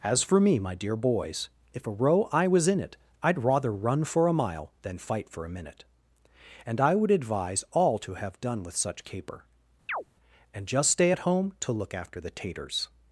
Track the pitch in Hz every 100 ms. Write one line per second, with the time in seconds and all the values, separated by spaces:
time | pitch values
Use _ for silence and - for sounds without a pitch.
0 | 104 127 - 196 202 135 95 90 101 110
1 | 127 110 78 - - _ _ 127 113 104
2 | 131 180 220 151 185 180 165 196 90 -
3 | _ _ 156 180 120 135 131 101 117 143
4 | 156 165 170 160 113 80 78 _ 98 90
5 | - 110 - - 82 90 76 - - _
6 | _ _ _ _ - - - 113 139 196
7 | 214 196 117 104 90 95 - - 175 107
8 | - 92 101 - 123 117 87 - - -
9 | - 98 - - _ _ _ _ - -
10 | - _ _ _ _ 104 98 131 151 -
11 | 175 180 180 180 196 - - 110 98 92
12 | 85 90 85 - 98 80 69 - - _
13 | _